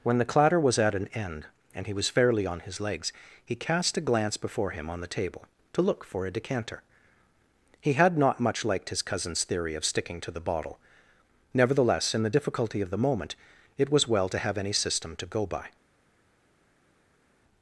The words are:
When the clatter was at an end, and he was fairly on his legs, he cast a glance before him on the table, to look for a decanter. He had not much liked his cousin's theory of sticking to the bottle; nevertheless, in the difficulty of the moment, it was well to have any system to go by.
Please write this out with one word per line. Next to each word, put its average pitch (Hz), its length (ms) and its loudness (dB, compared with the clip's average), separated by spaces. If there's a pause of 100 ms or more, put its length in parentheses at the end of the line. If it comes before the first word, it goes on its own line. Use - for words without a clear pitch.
When 120 140 4
the 120 80 4
clatter 156 340 6
was 127 200 4
at 107 160 4
an 98 180 -4
end, 87 320 -8 (300)
and 95 100 -6
he 101 80 -6
was 98 160 -2
fairly 117 380 4
on 87 160 -4
his - 180 -12
legs, 98 320 -6 (320)
he 120 120 -6
cast 170 420 -2
a 160 80 -4
glance 110 320 0
before 101 320 -4
him 85 180 -8
on 85 140 -8
the 85 120 -10
table, 98 300 -6 (300)
to 202 80 2
look 190 240 -2
for 95 200 -4
a 92 60 -6
decanter. - 520 -6 (1000)
He 147 120 2
had 170 220 6
not 139 240 4
much 113 240 0
liked 98 260 -2
his - 120 -4
cousin's 87 420 -4
theory 85 300 -2
of 78 100 -6
sticking - 380 -4
to 90 100 -8
the 85 80 -8
bottle; 80 400 -4 (720)
nevertheless, 123 600 4
in 113 80 0
the 110 120 0
difficulty 123 480 0
of 92 120 -4
the 101 120 0
moment, 117 300 -2 (420)
it 139 140 2
was 147 160 4
well 101 220 2
to 101 100 -2
have 101 220 -2
any 101 140 -4
system - 440 -2
to - 80 -8
go 101 220 -2
by. - 240 -8 (1900)